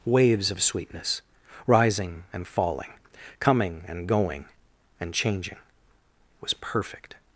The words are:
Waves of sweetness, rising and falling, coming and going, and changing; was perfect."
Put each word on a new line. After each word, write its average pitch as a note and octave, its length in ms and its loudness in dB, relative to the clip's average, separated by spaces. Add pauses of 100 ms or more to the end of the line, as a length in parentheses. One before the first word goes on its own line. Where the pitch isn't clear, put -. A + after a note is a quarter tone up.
Waves A#2 460 4
of F2+ 100 -6
sweetness, - 600 -4 (440)
rising G2+ 580 4 (100)
and F#2 140 -8
falling, E2 420 -2 (480)
coming G2 480 2
and F2 220 -8
going, F#2 380 0 (540)
and E2+ 140 -6
changing; G2 440 -2 (840)
was - 120 -6
perfect." - 640 -6 (180)